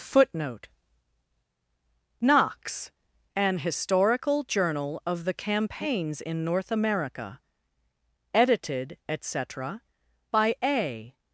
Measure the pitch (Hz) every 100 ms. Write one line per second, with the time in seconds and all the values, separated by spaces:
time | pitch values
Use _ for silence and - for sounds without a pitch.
0 | - 269 269 160 147 113 - _ _ _
1 | _ _ _ _ _ _ _ _ _ _
2 | _ _ 247 285 147 - - - - _
3 | _ _ _ 196 196 185 156 - - 185
4 | 202 247 - 294 269 208 175 147 143 156
5 | - 175 170 180 - 208 214 - 302 226
6 | 156 151 - 165 160 180 - 220 214 202
7 | 139 - 104 123 _ _ _ _ _ _
8 | _ _ _ 214 247 240 - 135 131 -
9 | - 151 - 147 127 - 131 214 _ _
10 | _ _ _ 214 220 226 269 277 160 113
11 | 113 _ _